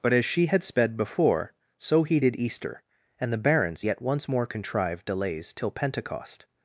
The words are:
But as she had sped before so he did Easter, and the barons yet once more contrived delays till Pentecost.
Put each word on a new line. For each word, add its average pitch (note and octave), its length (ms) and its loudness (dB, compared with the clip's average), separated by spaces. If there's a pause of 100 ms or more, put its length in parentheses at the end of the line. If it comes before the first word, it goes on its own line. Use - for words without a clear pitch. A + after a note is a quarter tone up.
But B2 120 2
as A#2+ 120 4
she F3 220 2
had F#3 160 2
sped A2+ 340 0
before G#2 560 2 (260)
so D#3+ 240 2
he D#3 160 2
did B2+ 180 4
Easter, - 480 -6 (380)
and A#2+ 100 -2
the A2+ 60 0
barons A2 480 0
yet G#2 180 -2
once C#3 280 -4
more B2 180 0
contrived F#2 580 -4
delays F#2+ 480 -4
till - 180 -4
Pentecost. - 760 -6 (180)